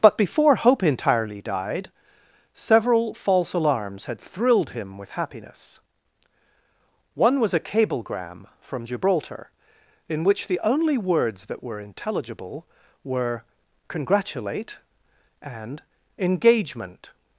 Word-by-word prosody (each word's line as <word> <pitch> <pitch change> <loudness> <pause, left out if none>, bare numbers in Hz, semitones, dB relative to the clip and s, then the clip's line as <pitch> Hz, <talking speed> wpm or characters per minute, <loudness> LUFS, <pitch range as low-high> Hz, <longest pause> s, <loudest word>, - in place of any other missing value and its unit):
But 215 - +9
before 290 - +5
hope 245 -3 +4
entirely 115 - +1
died, 100 - -4 0.6
several 230 0 +4
false 190 -6 +1
alarms 120 - -1
had 120 -3 -7
thrilled 215 - +1
him 100 -5 -9
with 100 -1 -13
happiness. - - -8 1.3
One 255 +4 +4
was 220 -5 +1
a 165 - +4
cablegram 110 - -2
from 125 -3 -8
Gibraltar 160 +8 -2 0.6
in 155 0 -2
which 200 +2 +2
the 180 -3 0
only 295 +5 +2
words 155 - 0
that - - -9
were 115 -4 -7
intelligible 105 -2 -7 0.4
were 125 -3 -3 0.4
"congratulate" - - -2 0.6
and 125 +1 -10 0.4
"engagement." 180 - +2
160 Hz, 105 wpm, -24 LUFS, -, 1.3 s, But